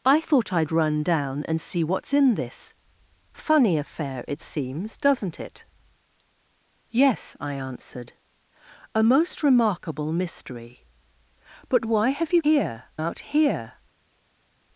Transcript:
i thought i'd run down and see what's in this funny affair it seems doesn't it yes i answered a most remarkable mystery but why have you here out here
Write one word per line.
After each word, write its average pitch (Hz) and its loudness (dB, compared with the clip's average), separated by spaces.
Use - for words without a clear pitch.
i 277 4
thought 269 2
i'd 160 0
run 156 2
down 147 -2
and 160 -2
see 175 -2
what's 160 -4
in 277 4
this - -6
funny 247 2
affair 139 -6
it 147 -6
seems 147 -6
doesn't 262 0
it - -12
yes 247 0
i 143 -4
answered 131 -8
a 220 2
most 269 2
remarkable 196 0
mystery 123 -6
but 247 2
why 220 2
have - -2
you 339 4
here 185 0
out - -6
here 190 0